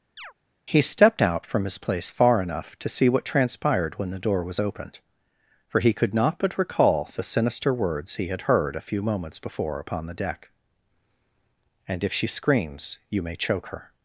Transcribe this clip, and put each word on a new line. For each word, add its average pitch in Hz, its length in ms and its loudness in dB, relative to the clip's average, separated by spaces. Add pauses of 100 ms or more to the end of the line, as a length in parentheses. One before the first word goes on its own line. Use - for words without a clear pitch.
(680)
He 156 140 4
stepped - 400 6
out 85 240 2
from 104 180 -2
his 98 160 -2
place 90 320 0
far 120 320 4
enough 85 360 -6
to 117 100 -4
see 127 200 4
what 127 140 2
transpired 123 760 -2
when 92 120 -4
the 92 80 -6
door 98 240 0
was 90 160 -4
opened, 101 420 -6 (680)
for 107 120 0
he 107 140 4
could 107 180 0
not 113 280 0
but - 180 -2
recall 98 560 2
the - 80 -6
sinister 120 500 0
words 87 440 -2
he 92 120 -4
had 92 220 -4
heard 80 240 2
a 80 140 -8
few 101 160 -2
moments 95 340 -4
before 78 400 -6
upon 82 300 -6
the 87 120 -12
deck, 90 300 -6 (1400)
"And 90 140 -2
if 98 100 0
she - 140 0
screams 82 720 0 (120)
you 101 120 -2
may 85 140 -6
choke - 320 -2
her." - 240 -14 (120)